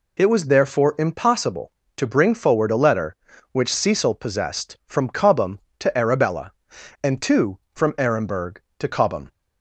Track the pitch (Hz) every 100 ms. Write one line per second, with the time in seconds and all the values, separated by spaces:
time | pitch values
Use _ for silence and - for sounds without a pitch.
0 | _ - 190 226 143 139 131 - 143 147
1 | 160 160 233 240 - 82 57 _ _ -
2 | 123 131 190 226 160 113 107 110 147 101
3 | 78 _ _ - _ 131 123 - 202 214
4 | 127 107 117 98 80 - - - _ -
5 | 135 - 202 147 92 98 _ _ - 123
6 | 117 131 113 82 78 _ _ - - _
7 | 143 135 - 277 113 95 _ - 156 -
8 | 127 110 107 95 87 - _ _ - -
9 | 107 80 67 _ _ _